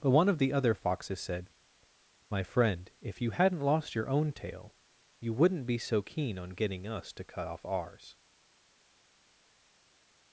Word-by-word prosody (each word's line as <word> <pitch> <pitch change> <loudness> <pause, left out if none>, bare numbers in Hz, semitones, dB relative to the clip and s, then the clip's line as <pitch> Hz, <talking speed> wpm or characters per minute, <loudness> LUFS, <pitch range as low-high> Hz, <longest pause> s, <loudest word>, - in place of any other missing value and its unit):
But 140 -4 +4
one 160 +9 +8
of 185 -6 +2
the 135 -1 +4
other 135 -5 +4
Foxes 95 -1 -3
said, 90 0 -5 0.8
"My 100 - -1
friend, 95 -4 +2
if 110 +5 -9
you 120 - +2
hadn't 180 +4 +3
lost 145 +2 +2
your 110 +1 -1
own 145 +2 +2
tail, - - -11 0.4
you 115 -1 -3
wouldn't 155 +2 +4
be 120 -1 +1
so 110 -2 +1
keen 115 -3 -4
on 90 0 -10
getting 95 -2 -2
us 110 -5 -7
to - - -10
cut - - -7
off - - -9
ours." - - -6
120 Hz, 165 wpm, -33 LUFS, 100-145 Hz, 0.8 s, one